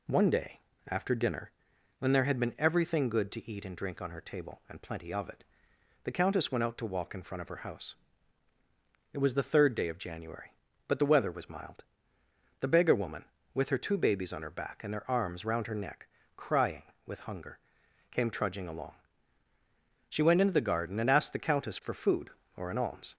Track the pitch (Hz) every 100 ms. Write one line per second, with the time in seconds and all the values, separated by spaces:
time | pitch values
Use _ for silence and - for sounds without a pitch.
0 | - 135 202 98 - - _ _ - 95
1 | - 120 117 78 - _ _ _ _ _
2 | 131 135 131 131 117 - 156 170 165 160
3 | 127 113 98 113 - 101 95 87 95 90
4 | 87 82 - 98 82 80 _ 82 - 107
5 | 85 98 87 - - _ _ _ _ _
6 | - 127 185 190 - 123 117 117 110 92
7 | 85 95 - 90 85 85 101 85 - -
8 | _ _ _ _ _ _ _ _ _ _
9 | _ 143 139 127 - 156 143 104 85 85
10 | 92 82 82 - - _ _ _ - 139
11 | 143 147 98 85 - 78 78 80 _ _
12 | _ _ _ _ _ _ 135 165 170 117
13 | 85 76 - _ _ 131 131 127 - 196
14 | 127 101 92 82 78 85 78 - 101 104
15 | - 123 92 87 107 117 110 107 90 -
16 | - _ _ - - 147 113 76 - _
17 | - 101 - 95 78 - _ _ _ _
18 | _ - 117 - 104 98 87 80 76 -
19 | _ _ _ _ _ _ _ _ _ _
20 | _ - 151 175 196 165 104 85 82 101
21 | 117 139 - - - 143 110 - - 104
22 | 208 110 69 - _ - 90 107 107 -
23 | -